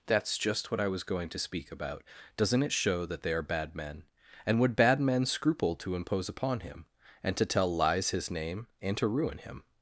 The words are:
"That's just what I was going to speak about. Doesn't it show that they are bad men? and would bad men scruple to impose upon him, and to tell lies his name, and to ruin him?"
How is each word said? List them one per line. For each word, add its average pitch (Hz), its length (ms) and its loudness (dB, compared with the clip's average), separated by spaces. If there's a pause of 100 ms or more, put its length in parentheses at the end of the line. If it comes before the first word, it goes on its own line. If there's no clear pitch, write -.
"That's 107 300 2
just - 340 -2
what 107 80 0
I 104 80 2
was 95 160 -2
going 87 260 -2
to 90 100 -8
speak - 320 -6
about. 71 320 -6 (340)
Doesn't 123 260 2
it 147 80 -2
show 87 340 0
that 82 160 -6
they 85 120 -2
are 82 80 0
bad 78 340 -4
men? 76 300 -10 (420)
and 113 140 2
would 123 160 4
bad 123 240 6
men 131 260 2
scruple 151 500 0
to 92 200 -4
impose 90 320 -2
upon 127 320 -4
him, 85 280 -12 (360)
and 95 140 -2
to 107 100 4
tell 92 280 2
lies 82 360 4
his 90 200 -2
name, 85 380 -4 (120)
and 98 180 -2
to 117 100 2
ruin 123 300 0
him?" - 260 -14 (180)